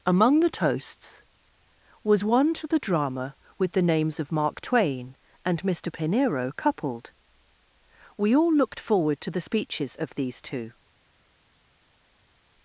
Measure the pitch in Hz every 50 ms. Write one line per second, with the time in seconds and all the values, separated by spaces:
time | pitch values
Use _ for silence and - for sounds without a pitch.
0 | _ 190 180 185 214 247 285 311 339 339 - - 165 147 123 135 - - - -
1 | - - - - _ _ _ _ _ _ _ _ _ _ _ _ _ _ - _
2 | _ 214 208 202 202 214 233 247 277 320 320 - - - 330 302 - 208 180 156
3 | 147 135 131 131 127 135 - _ _ - _ _ 190 180 - 190 180 170 160 160
4 | 156 156 151 - 147 - 160 156 151 151 - - - - 247 240 202 147 135 127
5 | 123 131 131 _ _ _ _ _ _ 185 175 160 180 190 170 - - 165 - -
6 | 160 156 185 247 285 247 156 127 123 131 - - - - - - - 139 120 117
7 | - - _ _ _ _ _ _ _ _ _ _ _ _ _ _ _ _ _ _
8 | - - _ - 202 214 240 294 330 339 320 294 262 - - - - - 220 190
9 | 160 151 147 _ - 190 160 185 - - - 220 - _ - - 151 123 - -
10 | 160 - - - 135 127 120 - - - - 127 113 113 - _ _ _ _ _
11 | _ _ _ _ _ _ _ _ _ _ _ _ _ _ _ _ _ _ _ _
12 | _ _ _ _ _ _ _ _ _ _ _ _